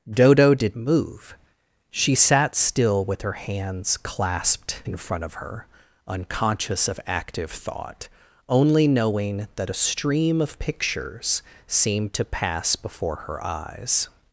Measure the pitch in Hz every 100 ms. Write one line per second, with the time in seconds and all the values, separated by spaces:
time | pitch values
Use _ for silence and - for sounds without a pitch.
0 | - 107 127 139 143 139 107 117 120 160
1 | - - - - _ _ _ _ _ -
2 | - 131 - 139 143 - - - 117 98
3 | 98 95 104 - - 98 95 92 92 -
4 | - - 92 87 - - - - - 92
5 | - 87 80 - - 113 - _ _ _
6 | - 95 90 - 110 107 - 98 - 95
7 | - 87 - - 80 - - - - -
8 | - _ _ _ - 127 147 156 151 127
9 | 110 104 101 101 107 - 95 - - -
10 | 147 147 160 165 147 - - - - -
11 | - 120 - - - - - - 110 104
12 | 104 - - - 95 85 - - 101 -
13 | 85 73 - 76 90 80 76 - 123 -
14 | - _ _